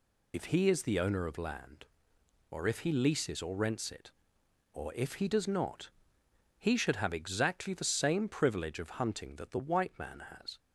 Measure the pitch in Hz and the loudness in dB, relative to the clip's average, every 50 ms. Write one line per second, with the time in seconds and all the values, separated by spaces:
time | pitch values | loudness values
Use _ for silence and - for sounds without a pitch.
0 | _ _ _ _ _ _ - 85 - - - 175 190 190 185 - - 127 104 87 | _ _ _ _ _ _ -10 -10 -2 0 2 4 6 4 4 2 2 2 2 4
1 | 87 101 101 92 87 82 78 85 85 80 73 64 64 67 71 - - _ _ _ | 4 4 2 2 0 -2 -2 -4 -4 -4 -6 -8 -12 -16 -20 -20 -20 _ _ _
2 | _ _ _ _ _ _ _ _ _ _ - 78 85 107 113 - - 170 156 127 | _ _ _ _ _ _ _ _ _ _ -8 0 0 0 0 2 0 2 2 4
3 | 123 147 156 - - - 80 - 82 85 92 98 107 110 113 107 - - - - | 4 4 4 2 -2 -4 -4 -6 -4 -4 0 0 0 0 0 -2 -6 -8 -8 -12
4 | _ - _ _ _ _ _ _ _ _ _ _ _ _ _ - 73 78 - - | _ -20 _ _ _ _ _ _ _ _ _ _ _ _ _ -8 -6 -6 -2 -2
5 | 127 - - - 196 190 220 214 190 196 196 185 139 71 - - - - _ _ | -2 -2 0 -2 0 2 2 2 2 2 0 0 0 -2 -4 -10 -16 -18 _ _
6 | _ _ _ _ _ _ _ _ _ _ _ _ - 202 247 226 - - 131 95 | _ _ _ _ _ _ _ _ _ _ _ _ 2 2 4 4 4 0 2 2
7 | 110 92 85 - 82 90 92 101 135 165 185 _ - 190 185 - - - - - | 0 0 0 -2 -4 -4 0 2 2 2 2 _ -6 -6 -4 -2 0 0 2 2
8 | - 143 165 196 220 202 - - 156 135 107 92 82 80 - - 85 - - - | 4 4 4 2 0 -2 2 4 4 4 4 2 -2 -2 -4 -6 -8 -8 -4 -2
9 | 127 113 104 - - 65 71 - 87 - - 92 135 151 170 185 185 - _ - | -2 -2 -2 -4 -8 -12 -10 -12 -12 -6 -4 -6 -2 0 0 0 0 -2 _ -10
10 | 76 65 65 69 - - - - - - - _ _ _ | -10 -10 -10 -14 -14 -14 -14 -14 -14 -16 -16 _ _ _